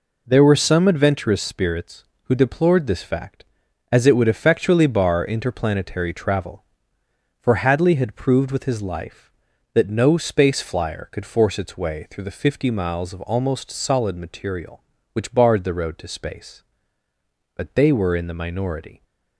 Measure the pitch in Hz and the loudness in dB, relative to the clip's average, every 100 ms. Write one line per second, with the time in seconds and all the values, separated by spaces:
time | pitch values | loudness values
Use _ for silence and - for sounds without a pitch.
0 | _ _ - 131 143 143 - 160 190 156 | _ _ 2 6 8 6 4 4 4 4
1 | 147 143 113 98 - - 90 85 - - | 2 2 0 -2 -2 -4 -4 -4 -8 -20
2 | _ _ - 127 127 - 190 180 135 90 | _ _ -4 0 0 2 2 2 0 -4
3 | - 82 - _ _ _ _ _ _ 123 | -4 -10 -10 _ _ _ _ _ _ 4
4 | 127 123 113 107 160 165 - 170 151 107 | 4 4 2 2 0 0 0 2 2 2
5 | 92 85 - 113 127 - 113 98 92 - | 2 0 -2 -4 -6 -4 -4 -2 -4 -6
6 | 87 82 - 98 87 - _ _ _ _ | -6 -6 -4 -4 -4 -16 _ _ _ _
7 | _ _ _ _ - 104 123 143 180 151 | _ _ _ _ 0 2 2 2 2 2
8 | 120 - - 127 135 135 - 113 98 82 | -2 -4 2 2 2 -4 -4 -6 -6 -8
9 | - _ _ _ _ _ _ 117 101 107 | -10 _ _ _ _ _ _ 0 2 2
10 | 131 165 - - 139 - - 90 80 76 | 2 2 0 2 2 0 -6 -4 -4 -8
11 | - - - 117 107 - 92 - 85 78 | -12 -12 -6 0 0 0 -10 -6 -6 -6
12 | - - 98 - 143 - 131 107 87 85 | -12 -12 -12 -4 -4 -2 -4 -2 -4 -4
13 | 90 90 - 117 131 131 - - - 135 | -8 -10 -4 -2 -2 -6 -10 -12 -2 -2
14 | 107 87 85 - 101 92 80 - _ _ | -2 -6 -12 -10 -8 -8 -10 -20 _ _
15 | _ 113 - 123 120 110 92 87 82 80 | _ -10 -4 2 4 4 -2 -4 -6 -8
16 | - - 80 85 - - _ _ _ _ | -16 -12 -12 -12 -18 -20 _ _ _ _
17 | _ _ _ _ _ - 92 - 151 127 | _ _ _ _ _ -12 -4 2 2 2
18 | 92 87 85 82 85 90 95 80 - - | 0 0 -4 -6 -6 -6 -6 -6 -12 -20
19 | _ _ _ | _ _ _